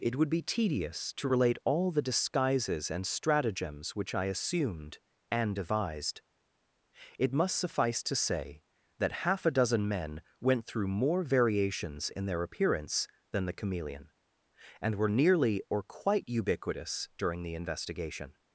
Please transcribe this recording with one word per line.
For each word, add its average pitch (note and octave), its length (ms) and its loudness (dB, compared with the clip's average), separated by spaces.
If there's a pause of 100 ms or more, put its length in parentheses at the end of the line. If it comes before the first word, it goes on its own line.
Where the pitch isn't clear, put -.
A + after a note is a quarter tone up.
It A#2+ 140 0
would D3 160 2
be E3+ 100 0
tedious C#3+ 760 -2
to - 100 -4
relate B2 400 4
all F3 260 2
the D3+ 120 2
disguises B2+ 880 0
and F2+ 160 -2
stratagems F#2+ 880 0
which G#2 180 -4
I G2 120 0
assumed F#2+ 760 -2 (320)
and A2+ 260 0
devised. F2+ 640 -2 (1000)
It B2 140 2
must E3 260 0
suffice A#2+ 460 0
to C3+ 120 -2
say, D2+ 460 -2 (360)
that - 260 -2
half F#3 220 0
a D#3 60 4
dozen A2+ 380 4
men D#2 320 -4 (180)
went B2 240 2
through G2+ 240 -2
more C3 340 2
variations G#2 920 2
in G2 160 -4
their F2 160 0
appearance F2 680 -2 (220)
than F#2+ 140 0
the F2+ 60 -2
chameleon, D#2 580 -6 (720)
and G#2 160 0
were G#2 140 2
nearly C3 600 4
or G#2 140 0
quite - 440 -2
ubiquitous F#2 880 -2
during F2 260 -2
the E2+ 120 -4
investigation. D#2+ 800 -6 (200)